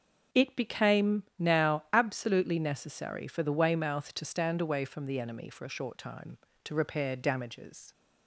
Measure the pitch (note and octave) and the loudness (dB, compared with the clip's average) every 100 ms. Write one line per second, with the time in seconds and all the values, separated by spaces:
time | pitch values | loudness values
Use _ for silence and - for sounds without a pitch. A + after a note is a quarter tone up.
0 | _ _ _ B3+ C4 - A3+ - G#3 G#3 | _ _ _ 4 4 0 -4 2 4 6
1 | G#3 G#3 - - E3+ D#3+ D#3 D3+ - A3 | 4 0 -4 -2 4 4 4 2 2 2
2 | A3+ - A3+ F#3+ F3+ E3+ D3+ C#3+ D3+ - | 2 -4 2 2 2 0 -2 -4 -8 -8
3 | - G1+ - - D3 D3 E3 E3 D#3 D3 | -8 -6 -6 -2 0 2 2 2 0 -4
4 | - - D3 - E3 E3+ D#3+ C#3+ C3+ - | -6 -12 -6 -2 -2 0 0 -2 -2 -6
5 | C#3 C3+ A#2 A#2 A2+ - B2+ - C3 - | -4 -4 -4 -8 -12 -12 -12 -8 -8 -8
6 | A#2+ A#2 - A#2+ _ _ - D#3 D3+ D#3 | -12 -12 -14 -16 _ _ -6 -2 -2 -2
7 | C#3 C3 C#3 C3 A#2+ - - - - _ | -4 0 0 0 -4 -12 -16 -16 -20 _
8 | _ _ | _ _